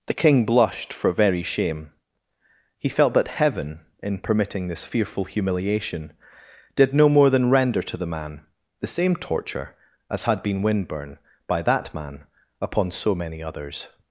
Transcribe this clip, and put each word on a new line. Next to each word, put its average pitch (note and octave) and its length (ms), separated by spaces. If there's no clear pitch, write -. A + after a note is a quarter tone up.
The - 60
king C#3 320
blushed A2+ 460
for - 200
very F#2 320
shame. D#2 480
He C#3 100
felt C3+ 240
that - 260
Heaven, F2 420
in G2 160
permitting G2+ 500
this F2 180
fearful G2+ 400
humiliation, F#2+ 880
did C3+ 180
no D3 140
more D3 220
than B2+ 220
render B2+ 320
to - 140
the E2+ 100
man D#2 340
the G#2+ 80
same F3+ 280
torture - 600
as G#2 140
had A2 180
been G2 220
windburn E2 560
by F2 140
that B2 320
man D2 320
upon G2 300
so - 240
many E2 300
others. D2+ 460